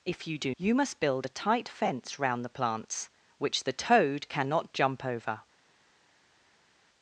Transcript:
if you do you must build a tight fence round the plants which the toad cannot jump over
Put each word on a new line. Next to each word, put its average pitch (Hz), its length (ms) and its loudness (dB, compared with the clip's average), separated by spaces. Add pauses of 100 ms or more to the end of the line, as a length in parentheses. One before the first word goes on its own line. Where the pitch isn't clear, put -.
if - 220 -6
you 156 140 -4
do 131 180 -2
you 202 180 2
must 269 260 0
build 131 260 2
a - 40 -6
tight 233 420 0
fence - 480 -4
round 123 260 0
the 123 120 -10
plants 113 540 -2 (280)
which - 280 -2
the 135 80 0
toad 151 540 4
cannot 151 460 0
jump 135 320 0
over 113 360 -4 (1600)